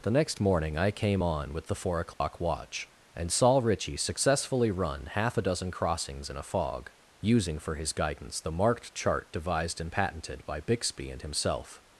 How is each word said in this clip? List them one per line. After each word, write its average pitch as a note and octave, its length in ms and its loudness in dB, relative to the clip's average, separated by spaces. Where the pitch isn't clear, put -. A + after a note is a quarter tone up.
The G2+ 80 0
next D3 300 2
morning D#2+ 380 4
I G2 100 4
came G2+ 340 2
on D2+ 320 0
with D#2+ 140 -6
the - 80 -2
four F2 260 -2
o'clock - 400 -4
watch, - 480 -4
and E2+ 180 -4
saw B2+ 300 6
Ritchie F#2+ 340 0
successfully B2 720 2
run D#2 360 -2
half A2 320 0
a G#2+ 40 0
dozen F#2 280 0
crossings D2 580 -2
in C2+ 80 -8
a C#2 60 -6
fog, C#2 480 -4
using F#2 400 4
for D#2 180 -4
his D#2 180 -4
guidance - 480 -4
the E2 100 -4
marked G#2+ 420 0
chart - 380 0
devised E2 480 -2
and E2 100 -4
patented D#2+ 540 -4
by D2+ 160 -6
Bixby D2 480 -2
and C2 140 -10
himself. D2+ 600 -4